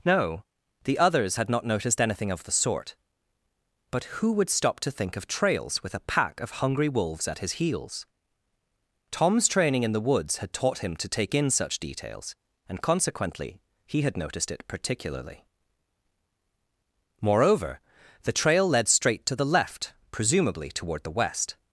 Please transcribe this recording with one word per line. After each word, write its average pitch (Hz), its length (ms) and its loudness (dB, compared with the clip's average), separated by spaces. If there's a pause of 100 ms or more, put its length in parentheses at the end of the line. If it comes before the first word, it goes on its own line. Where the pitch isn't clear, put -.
No, 104 400 2 (400)
the 135 140 0
others 156 400 4
had 113 140 0
not 120 160 0
noticed 117 360 0
anything 107 300 0
of 90 140 -6
the - 60 -10
sort. - 440 -2 (960)
But 123 140 -2
who - 280 0
would 202 160 2
stop - 320 0
to 143 100 -2
think 95 260 -4
of 98 100 -8
trails 113 560 0
with - 120 -8
a 101 60 -6
pack - 400 0
of - 180 -8
hungry 135 300 2
wolves 87 380 -2
at 80 120 -6
his 95 140 -4
heels? 110 540 -4 (1040)
Tom's 208 380 4
training 139 340 4
in 110 100 2
the 110 140 0
woods 104 300 2
had - 160 -8
taught - 260 0
him 87 180 -4
to - 120 -8
take - 260 -2
in 143 160 2
such - 280 -2
details, 53 560 -10 (340)
and 92 120 -6
consequently 107 800 -4 (260)
he 147 160 -2
had 143 140 -2
noticed - 340 -4
it - 160 -10
particularly. - 800 -8 (1800)
Moreover, 107 600 4 (420)
the - 100 -2
trail 180 360 4
led 120 180 4
straight - 400 2
to 135 80 0
the 139 120 0
left, - 480 0 (160)
presumably 104 580 0
toward 80 340 -6
the - 80 -6
west. - 460 -2 (160)